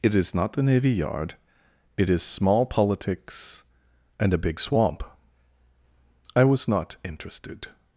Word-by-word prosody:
"It 110 -2 +3
is 95 -2 +2
not 85 -1 -1
the 140 - 0
navy 135 0 +4
yard. 90 -10 -4 0.6
It 95 - +2
is 90 -3 +2
small 100 +6 +3
politics 100 -4 -2 0.5
and 95 - +1
a 90 - +3
big 80 -1 -3
swamp. - - +1 1.3
I 125 - +7
was 135 0 +3
not 100 -5 -1
interested." 80 -5 -11
100 Hz, 135 wpm, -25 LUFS, 90-125 Hz, 1.3 s, I